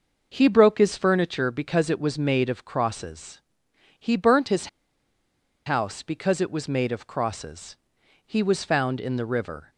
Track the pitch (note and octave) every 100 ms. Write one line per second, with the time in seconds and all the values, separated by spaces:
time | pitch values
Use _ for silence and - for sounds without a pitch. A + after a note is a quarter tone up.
0 | _ _ _ - C4+ G3+ G#3+ G#3+ G3+ -
1 | F#3+ F#3 E3+ - B2+ A#2+ D3 E3+ D#3+ D#3
2 | D3 D3 C#3+ C3+ B2+ A#2+ - C#3 A#2 -
3 | E2+ D#2+ - - _ _ _ _ _ _
4 | - A#3 A3+ C4 C4 F#3+ - _ _ _
5 | _ _ _ _ _ _ - C3+ G2+ -
6 | - D#3 F#3+ F#3 F#3 D#3 D3 C3+ B2 A2+
7 | - - A2+ G#2 D#2 D#2+ - - _ _
8 | _ _ _ G#3+ G3 F#3+ - D3+ C3 B2+
9 | C3 B2 A2+ A#2+ G2 D2+ D#2